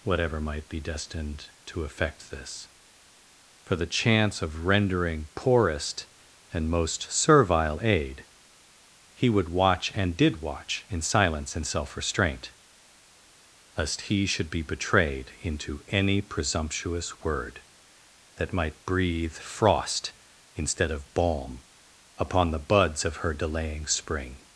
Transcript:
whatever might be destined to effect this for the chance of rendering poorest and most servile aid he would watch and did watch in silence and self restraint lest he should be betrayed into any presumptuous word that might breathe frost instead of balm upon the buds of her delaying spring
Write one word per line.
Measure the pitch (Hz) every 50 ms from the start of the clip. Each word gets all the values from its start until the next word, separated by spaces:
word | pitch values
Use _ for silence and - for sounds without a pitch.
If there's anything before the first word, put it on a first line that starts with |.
| -
whatever | 107 90 82 85 76 78 78
might | 76 76 73 76 76
be | - - 80
destined | 73 - 76 76 - - - 85 76 76 73 71 - - - _ _
to | - - 90 78
effect | - - - 85 80 - - - -
this | - 67 62 - - - - - - - - - - - - - - - _ _ - _ _ _ _ - -
for | - 98
the | 82 87
chance | 82 - - - 117 110 110 110 101 - -
of | 90 82 78 80 82
rendering | 92 98 104 101 95 92 90 87 85 82 78 76 76 -
poorest | - - 131 127 120 107 87 76 71 - - - - - - - - - - - - - -
and | - 85 80 80
most | 85 85 82 80 - - - -
servile | - - - - 156 147 120 90 87 80 80 78 76 80 107
aid | 113 104 82 71 67 69 - - - - - - - - - - - _ _ - _ _ - - _ -
he | - 131 123
would | 107 101 87 85
watch | 85 90 92 95 90 87 - - -
and | 107 95 90 82
did | - 143 160 - 76
watch | 78 76 69 - - - - - - -
in | 87 82 78
silence | - - 110 98 85 78 76 71 - -
and | 82 78
self | - - 82 71 - -
restraint | - - - - - 101 82 65 - - - - - - - - - _ _ _ - - - - - - - - - - - _ - - _ -
lest | - 80 73 - -
he | - - 107 98 98
should | 95 - - 90 78
be | - 85 78
betrayed | - - - - - - 101 85 73 67 67 65 - - - -
into | 82 76 73 - - 73 69 - -
any | - 98 98 98 98 101
presumptuous | 98 - - - 76 - - 82 78 78 - - - 90 85 85 82 - - - -
word | 80 76 65 60 62 - - - - - - - - - - - - - - - - -
that | - 85 78 104
might | 90 80 78 - - -
breathe | - 92 92 92 87 85 82 82 80 -
frost | - - - - - 113 104 85 65 - - - - - - - - - - - - - - -
instead | - 76 - - - 87 76
of | 78 71 69 - -
balm | - 87 87 80 71 64 64 64 62 - - _ - - - - - _ - _
upon | - 95 - - 90 90 82
the | 80 80
buds | 73 - 104 101 92 80 73 - -
of | 82 80
her | - - 85 76
delaying | 73 87 78 78 80 80 80 76 78 78
spring | - - - - - 80 73 67 64 65 - - - -